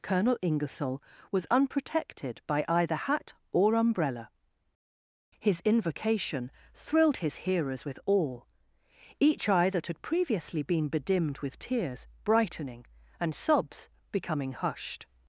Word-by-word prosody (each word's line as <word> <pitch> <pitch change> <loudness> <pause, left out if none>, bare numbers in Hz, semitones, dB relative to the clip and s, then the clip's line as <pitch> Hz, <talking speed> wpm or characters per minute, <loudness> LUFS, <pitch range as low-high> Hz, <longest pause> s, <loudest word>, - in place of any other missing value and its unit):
Colonel 205 +6 +2
Ingersoll 150 -5 -1 0.3
was 190 -4 0
unprotected 270 - 0
by 150 0 +1
either 170 -1 +2
hat 285 - -2 0.2
or 210 +5 +5
umbrella. 170 - +1 1.1
His 195 -6 +1
invocation 210 - +1 0.2
thrilled 315 -2 +3
his 155 -5 -2
hearers 150 -7 -1
with 135 -2 -7
awe, 155 -12 +2 0.8
each 290 -7 +4
eye 180 -1 +5
that 180 -4 -2
had 170 -2 -6
previously 220 - -1
been 155 -1 0
bedimmed 155 -1 0
with 140 -2 -6
tears 180 - -3 0.2
brightening, 165 - +1 0.3
and 160 -3 -1
sobs 310 - +1 0.2
becoming 155 -8 -2
hushed. - - -4
175 Hz, 120 wpm, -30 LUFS, 145-220 Hz, 1.1 s, or